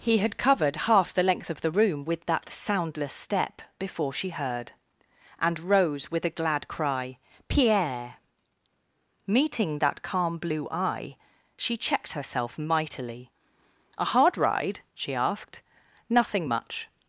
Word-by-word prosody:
He 230 -1 +4
had 215 +1 -1
covered 230 - +3
half 200 -5 +5
the 180 - +3
length 180 -2 +1
of 160 - -8
the 160 - +1
room 175 -5 +2
with 165 +1 -3
that 165 -1 -1
soundless 160 -8 0
step 195 -3 -1 0.2
before 185 -7 -3
she 185 +8 -3
heard, 125 -8 -4 0.7
and 165 -1 +1
rose 170 -6 +2
with 165 +1 -2
a 170 - -1
glad 160 -3 -1
cry: 130 -4 -3 0.3
"Pierre!" 180 - +2 1.1
Meeting 220 - +2
that 145 -1 +1
calm 170 -3 -1
blue 155 -3 -3
eye, 185 +3 -3 0.4
she 235 -1 -1
checked - - 0
herself 130 -4 -3
mightily. 145 -6 -3 0.7
"A - - +1
hard - - +5
ride?" - - +1 0.2
she - - -4
asked. - - -2 0.5
"Nothing 210 - +2
much." 115 -2 -3
165 Hz, 135 wpm, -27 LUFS, 145-195 Hz, 1.1 s, half